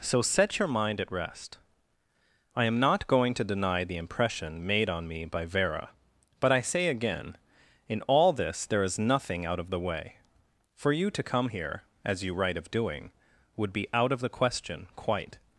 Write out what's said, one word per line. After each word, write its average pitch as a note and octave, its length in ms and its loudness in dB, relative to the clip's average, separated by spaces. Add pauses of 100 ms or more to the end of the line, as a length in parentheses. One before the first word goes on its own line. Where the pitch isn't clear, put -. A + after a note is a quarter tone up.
So B2 200 2
set - 340 4
your G3+ 100 2
mind G#2+ 320 0
at G2 120 -4
rest. - 480 -6 (960)
I A#2+ 100 4
am A2+ 140 2
not D3+ 260 2
going B2 300 4
to - 80 -2
deny G2 400 0
the F2+ 140 -4
impression E2+ 680 -2
made G#2 240 2
on E2 180 -4
me E2 180 -6
by E2+ 200 -4
Vera, E2+ 460 -2 (480)
but C3 120 4
I C3 80 6
say F3 280 0
again, A2 500 -2 (500)
in A2 160 -2
all D#3+ 300 6
this F2 320 -2
there G#2 180 2
is F#2+ 140 -2
nothing G#2+ 480 0
out F2 140 -2
of F2 100 -8
the F#2 100 -2
way. E2 360 -6 (600)
For - 160 0
you F3+ 200 0
to - 100 -4
come B2+ 280 0
here, G2 360 -6 (220)
as F#2+ 180 -2
you F#2 100 -2
write F2+ 220 0
of E2 160 -8
doing, G2 400 -2 (460)
would G#2 160 -2
be G2+ 180 -2
out A#2+ 220 4
of B2 80 -2
the B2 80 -2
question, - 680 -2
quite. - 420 -4 (220)